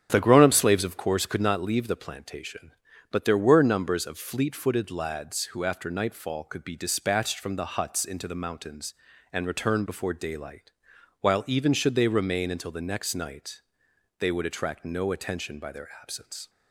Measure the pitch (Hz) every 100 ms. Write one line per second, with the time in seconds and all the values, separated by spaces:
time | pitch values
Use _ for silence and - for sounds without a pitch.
0 | _ 104 101 131 147 - 113 98 95 -
1 | - 95 - 104 104 98 95 113 117 90
2 | - 67 - 71 - - 80 _ _ -
3 | _ 104 - 104 104 160 135 101 87 87
4 | - 78 - 123 143 - 135 120 110 85
5 | 80 76 76 - - 87 90 90 90 87
6 | 113 - - 78 78 85 82 85 87 -
7 | - 104 110 - 98 95 87 - 85 -
8 | - 92 90 87 87 80 80 73 - _
9 | _ - _ 92 90 87 110 107 98 92
10 | 95 85 82 78 71 71 _ _ _ -
11 | _ _ 202 98 - 131 143 135 143 123
12 | 117 110 95 90 90 87 85 82 87 101
13 | - 90 78 69 - - _ _ _ _
14 | _ _ 92 87 85 - 82 85 85 87
15 | 98 92 - 90 - 73 76 71 73 -
16 | - - - - - _ _